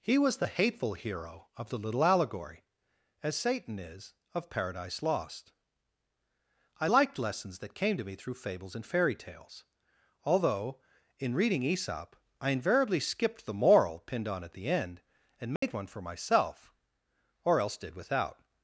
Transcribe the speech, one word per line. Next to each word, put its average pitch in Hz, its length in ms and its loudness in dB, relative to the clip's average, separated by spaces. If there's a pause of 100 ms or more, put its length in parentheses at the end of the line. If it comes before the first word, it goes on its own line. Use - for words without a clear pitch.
He 247 140 4
was 285 200 4
the - 200 -2
hateful 156 380 0
hero 85 520 -6 (100)
of 117 120 -8
the 127 80 -4
little 110 260 0
allegory, 110 600 2 (580)
as 151 140 -4
Satan 233 440 -4
is 87 340 -14 (200)
of 175 160 -4
"Paradise 92 540 -4
Lost." 127 480 -4 (1300)
I 156 80 0
liked 262 340 4
lessons 101 420 -6
that - 200 -10
came 202 160 2
to 113 80 -4
me 98 100 -8
through - 280 -10
fables 92 320 -8
and 120 100 -8
fairy 175 300 2
tales, - 500 -16 (580)
although, 135 600 0 (340)
in 127 180 -2
reading 180 280 2
Aesop, 117 520 -4 (280)
I 135 80 0
invariably 185 500 2
skipped - 460 -4
the 104 80 -4
"moral" 107 460 6
pinned 110 280 -6
on 92 160 -6
at 85 80 -14
the 95 160 -8
end, 95 320 -2 (400)
and 120 100 -6
made 180 220 -4
one 101 140 -4
for 101 160 -12
myself, 87 720 0 (680)
or 170 160 4
else 107 200 0
did 82 180 -10
without. 95 460 -4 (220)